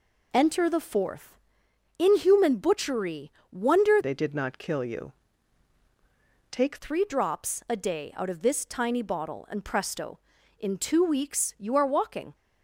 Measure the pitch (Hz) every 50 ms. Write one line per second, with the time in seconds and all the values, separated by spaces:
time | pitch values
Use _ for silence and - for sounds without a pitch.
0 | _ _ _ _ _ _ - 240 294 320 - - 349 339 320 330 - - - 208
1 | 190 160 - 151 - - _ _ _ _ _ _ _ _ _ _ _ _ _ -
2 | 330 381 415 320 - 359 392 403 381 302 262 190 - 320 415 - - - 269 226
3 | 196 175 160 147 139 151 _ _ _ _ - 185 196 262 320 381 415 415 427 415
4 | - 135 139 - 156 147 147 147 135 131 - _ - - 160 139 123 120 113 -
5 | - 139 _ _ _ _ _ _ _ _ _ _ _ _ _ _ _ _ _ _
6 | _ _ _ _ _ _ _ _ _ _ - - 254 285 - - - - 294 339
7 | 403 403 277 269 202 165 156 - - - - - _ - 240 202 - 202 170 156
8 | 147 - - - 185 185 180 160 170 240 294 - - _ - - 240 240 240 247
9 | 226 - 190 160 156 160 135 101 - _ - 208 - - - 208 185 - - -
10 | 156 - - _ _ _ _ _ _ _ _ _ - 190 196 185 - - 294 330
11 | 359 339 302 262 285 277 - - - - - _ 196 214 254 285 285 269 269 320
12 | 440 - - 185 - - 147 _ _ _ _ _